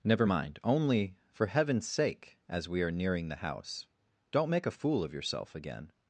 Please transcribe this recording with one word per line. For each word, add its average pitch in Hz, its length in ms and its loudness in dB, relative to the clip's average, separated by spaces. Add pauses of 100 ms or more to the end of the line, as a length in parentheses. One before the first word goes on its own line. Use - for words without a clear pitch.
"Never 110 220 4
mind. 78 400 0
Only, 120 520 2 (160)
for 107 160 0
heaven's 131 400 2
sake, - 500 -2 (100)
as 87 220 -4
we 87 120 0
are 85 100 2
nearing 87 360 0
the 73 100 -6
house, - 520 -8 (440)
don't 151 180 2
make 175 160 0
a 123 60 0
fool 143 320 0
of 73 100 -4
yourself 67 420 -6
again." 73 360 -10 (180)